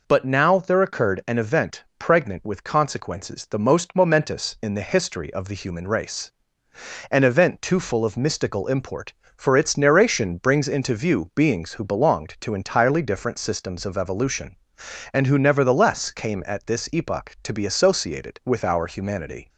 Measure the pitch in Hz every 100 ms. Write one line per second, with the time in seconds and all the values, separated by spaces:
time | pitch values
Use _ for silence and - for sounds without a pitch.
0 | _ 143 131 135 160 190 180 185 190 -
1 | 110 95 - 120 110 156 92 - _ _
2 | - 170 120 90 107 101 - 151 147 -
3 | - 87 - - - 110 113 170 - 185
4 | 180 156 147 117 - - 107 101 - 185
5 | - 92 76 95 98 101 98 85 92 107
6 | 76 - - _ _ _ _ - - -
7 | - 135 135 127 175 - - 180 - 117
8 | 110 117 143 - 117 104 104 135 - 69
9 | - _ _ _ - 131 156 - 143 165
10 | 226 - 101 87 127 143 139 139 127 110
11 | 165 123 80 - 156 92 80 - 101 101
12 | 151 92 78 - - 101 - 123 123 156
13 | 131 95 120 - - - 98 87 101 92
14 | 92 95 131 - 71 - _ _ - -
15 | - 135 135 143 139 139 127 131 214 -
16 | - - 113 101 - 101 - 117 - 165
17 | - 85 - - - 107 101 - 190 180
18 | 90 69 55 - - 117 98 87 85 -
19 | 98 101 73 60 -